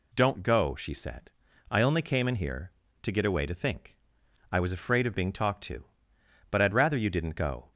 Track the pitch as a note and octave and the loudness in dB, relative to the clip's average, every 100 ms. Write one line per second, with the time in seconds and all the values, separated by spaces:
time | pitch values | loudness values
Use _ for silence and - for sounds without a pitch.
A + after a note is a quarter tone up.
0 | _ - B2+ - F#2 A#2 D2+ C2+ - C#2 | _ 2 2 2 2 4 4 -2 -6 -6
1 | C2+ B1 - _ _ _ - - B2+ D#3+ | -8 -12 -18 _ _ _ -2 2 2 2
2 | D#3+ C3 B2+ A#2+ D2 B1+ F2+ _ _ _ | 0 0 0 -2 -4 -6 -10 _ _ _
3 | - G2+ G#2 E2+ D2 E2+ C3+ E2 - _ | -2 0 2 2 0 -2 -4 -6 -14 _
4 | _ _ _ _ - F#2 F2+ F2+ - B2 | _ _ _ _ -4 -2 -2 -4 0 0
5 | A#2+ G2 F#2 G2 G#2 G2 - A#1+ - _ | 2 0 -2 0 -2 -2 -10 -12 -12 _
6 | _ _ _ _ _ G#2 G2+ G#2+ D3+ C#3+ | _ _ _ _ _ 2 4 4 2 2
7 | G#2+ F2 D#2+ D#2 D2+ B1+ - | 0 -2 -4 -2 -4 -4 -12